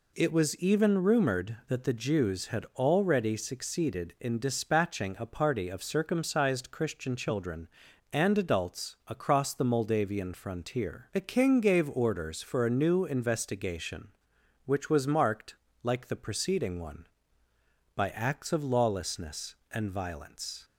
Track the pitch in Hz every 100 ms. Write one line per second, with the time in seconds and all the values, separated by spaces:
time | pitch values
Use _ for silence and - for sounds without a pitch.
0 | _ - 165 160 151 - 180 208 214 196
1 | 180 233 156 90 95 113 _ 127 135 113
2 | 123 156 107 92 - 110 - - 131 180
3 | 190 135 110 110 - 131 - - 156 92
4 | 85 - 123 117 135 - - 156 170 -
5 | 98 95 - - 151 120 90 92 - 147
6 | 160 170 156 156 135 131 - - 156 -
7 | 131 123 - 104 90 80 82 _ - _
8 | _ 143 185 208 180 104 90 - - -
9 | - 113 - 139 139 - 127 120 107 110
10 | 98 101 92 87 98 87 85 127 92 -
11 | - 196 190 247 269 262 208 180 147 127
12 | 117 87 80 80 - 131 117 123 160 180
13 | 175 131 120 113 - 104 98 85 - 85
14 | - _ _ _ _ _ - 143 - 151
15 | 131 156 123 107 - - _ _ 117 127
16 | - 110 - 101 - 190 110 87 80 76
17 | 78 _ _ _ _ _ _ _ _ -
18 | 98 110 120 147 - 165 143 123 117 95
19 | 82 - 82 - - - _ 117 104 95
20 | 90 78 - - - - -